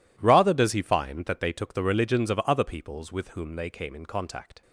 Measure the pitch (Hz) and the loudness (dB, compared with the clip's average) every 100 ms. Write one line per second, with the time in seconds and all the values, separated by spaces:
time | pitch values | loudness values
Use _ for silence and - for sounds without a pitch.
0 | _ _ 107 151 196 151 117 107 - 87 | _ _ 6 6 6 4 2 2 0 0
1 | 67 73 90 90 87 - 104 - 92 104 | 0 -6 -6 -2 -4 -4 -6 -2 0 0
2 | 117 123 110 101 - 139 - 80 - 73 | 0 0 0 0 0 0 -2 -6 -10 -12
3 | 78 92 - - 78 82 85 - 78 69 | -6 -8 -8 -10 -8 -8 -8 -8 -10 -10
4 | 82 104 92 65 - - _ | -8 -8 -6 -12 -14 -20 _